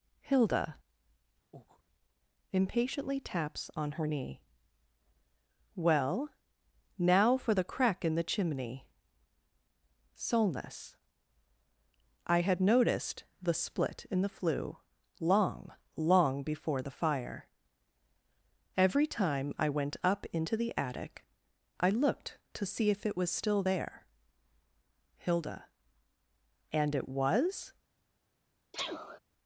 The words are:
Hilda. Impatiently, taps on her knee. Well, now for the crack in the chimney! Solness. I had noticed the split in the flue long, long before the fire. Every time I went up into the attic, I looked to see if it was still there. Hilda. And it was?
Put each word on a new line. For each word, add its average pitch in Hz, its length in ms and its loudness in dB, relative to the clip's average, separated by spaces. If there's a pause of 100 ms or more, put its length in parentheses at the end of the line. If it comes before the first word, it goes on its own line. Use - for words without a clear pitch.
(200)
Hilda. 202 560 2 (1700)
Impatiently, 247 680 0
taps - 560 -6
on 147 180 -2
her 156 140 -2
knee. 135 380 -4 (1300)
Well, 165 540 2 (680)
now 196 400 4
for 226 160 0
the 180 100 2
crack 214 420 0
in 160 80 2
the 165 100 0
chimney! 135 680 -4 (1200)
Solness. - 840 -2 (1300)
I 175 160 2
had 180 200 0
noticed 190 680 2 (160)
the 170 120 0
split - 580 -4
in 185 100 2
the 202 80 0
flue - 480 -2 (420)
long, 165 540 0 (220)
long 156 480 4
before 147 380 -4
the 131 100 -8
fire. 127 580 -4 (1300)
Every 190 300 4
time 143 520 -2
I 151 100 2
went 143 340 -2
up 190 300 0
into 160 240 0
the 233 200 -4
attic, - 480 -6 (540)
I 180 100 4
looked 226 500 0 (160)
to 208 100 -4
see 208 240 0
if 202 160 0
it 208 120 -2
was 180 140 0
still 208 320 0
there. 180 460 -4 (1120)
Hilda. 170 500 -4 (1040)
And 151 240 0
it 135 120 -2
was? 147 680 0 (1700)